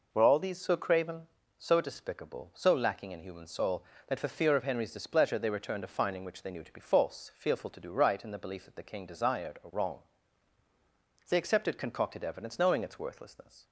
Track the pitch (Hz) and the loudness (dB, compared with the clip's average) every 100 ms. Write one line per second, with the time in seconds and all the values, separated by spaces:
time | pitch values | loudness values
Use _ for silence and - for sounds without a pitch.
0 | _ 110 113 147 185 175 - 165 - 165 | _ 6 8 6 2 -6 0 0 4 2
1 | 165 165 160 _ _ _ - 170 156 - | 2 -8 -14 _ _ _ 4 4 4 -8
2 | - 87 78 64 90 - 185 151 117 98 | -8 -8 -10 -12 -12 2 4 4 2 -2
3 | 98 87 90 85 82 - 104 87 - - | -10 -10 -10 -12 -12 -2 0 -2 -6 -20
4 | - 131 135 - 156 143 131 120 113 101 | -6 -4 -4 0 2 2 2 -2 -4 -6
5 | - 160 143 113 110 104 - 104 95 - | 0 2 4 2 0 -2 -4 -6 -4 -2
6 | 104 92 92 - 95 87 - - - 185 | -2 -2 -8 -8 -8 -8 -12 -16 2 4
7 | 110 - - _ 156 127 101 - 87 101 | 4 -2 -18 _ -2 -2 -4 -10 -8 2
8 | 135 101 110 101 95 95 - - - 104 | 2 2 -6 -8 -8 -10 -10 -16 -12 -12
9 | 90 82 120 117 82 73 87 95 92 71 | -10 -2 0 0 -6 -10 -8 -4 -4 -4
10 | _ _ _ _ _ _ _ _ _ _ | _ _ _ _ _ _ _ _ _ _
11 | _ _ - 175 - 214 170 - 127 - | _ _ -2 -2 2 0 0 -4 -8 -2
12 | 107 98 85 85 110 - 185 143 95 - | -4 -2 -8 -6 -10 0 2 2 -2 -6
13 | 73 - - - - - _ | -10 -8 -18 -18 -20 -20 _